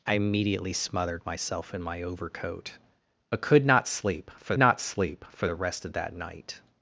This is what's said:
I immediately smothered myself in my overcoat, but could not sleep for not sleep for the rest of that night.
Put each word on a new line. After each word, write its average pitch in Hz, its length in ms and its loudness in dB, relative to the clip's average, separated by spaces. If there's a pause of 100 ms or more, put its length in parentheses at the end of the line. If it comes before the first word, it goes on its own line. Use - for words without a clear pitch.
I 107 80 2
immediately 101 600 2
smothered 87 520 -2
myself 85 480 -6
in 92 80 -6
my 85 200 -6
overcoat, 87 720 -8 (560)
but - 120 -4
could 147 240 6
not 135 220 6
sleep 87 500 -4
for - 200 -4
not 127 220 6
sleep - 500 -2
for - 180 -2
the 87 80 0
rest 87 300 -6
of - 80 -8
that 85 220 -4
night. 85 460 -12 (200)